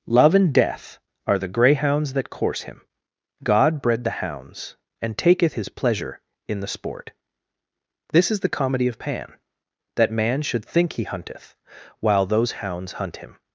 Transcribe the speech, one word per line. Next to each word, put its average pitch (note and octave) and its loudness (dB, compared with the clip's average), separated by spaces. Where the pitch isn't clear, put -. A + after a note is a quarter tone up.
Love C3 6
and F#3+ 4
death G#2+ 0
are G2+ 2
the F#2 -2
greyhounds C#3 2
that C3 -4
course - -4
him. - -14
God C3 2
bred A#2+ 0
the - -4
hounds D2 -10
and A2+ -6
taketh F3 4
His - -4
pleasure G2 -4
in G#2 -4
the G2 -6
sport. - -10
This F3+ 4
is G3+ -2
the F3+ 0
Comedy C3 0
of A#2+ -6
Pan, G2+ -8
that A2+ 4
man A2+ 0
should A#2+ -4
think E3+ 0
he A2+ -4
hunteth, - -10
while G2+ 2
those G#2+ 0
hounds F#2 -8
hunt F#2+ -6
him. B1 -16